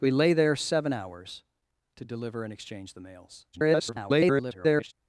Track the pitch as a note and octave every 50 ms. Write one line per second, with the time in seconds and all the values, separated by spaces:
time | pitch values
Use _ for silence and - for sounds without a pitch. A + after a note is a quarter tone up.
0 | C#3 C3+ C3 C#3 D3+ E3+ E3+ D#3+ D#3 D3+ D3 C3+ - - E3+ D#3 D3 D3 C3+ A2+
1 | F#2+ F#2 F2+ F2 F2+ - - - _ _ _ _ _ _ _ _ _ _ _ -
2 | A#2+ A#2 A#2+ A#2 A#2+ A#2 A2 A#2 A2+ G#2+ G#2+ - - - A2+ G2+ G2 F#2 - F#2+
3 | F#2 F#2+ F#2 F2+ F#2 _ - - _ _ _ C3 D3+ D#3 D#3+ D#3 - - A#2+ A#2
4 | G2+ G2 C#3 D3+ E3 F3+ C#3 C#3 B2+ B2+ B2+ F#2 - D#3+ D3+ D3+ - - - _
5 | _